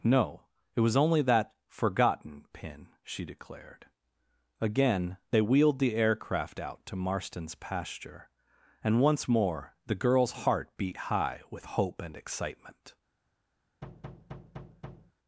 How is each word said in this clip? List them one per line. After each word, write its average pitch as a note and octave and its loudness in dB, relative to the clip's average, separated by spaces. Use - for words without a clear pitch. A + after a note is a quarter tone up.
"No; A2+ 2
it - 2
was A2+ 4
only D#3 4
that A#2+ 2
forgotten F#2+ 0
pin," D2+ -12
she - -8
declared. - -14
Again G#2+ 2
they A2 4
wheeled C#3 4
the C3 2
aircraft A2 0
out - -8
to - -8
Marston's F#2 -4
pasture, - -10
and A2 2
once D3 4
more G2 0
the G#2+ 0
girl's B2 0
heart - 0
beat F#2+ -4
high D#2+ -2
with - -8
hope F#2+ 0
and E2 -10
excitement. - -10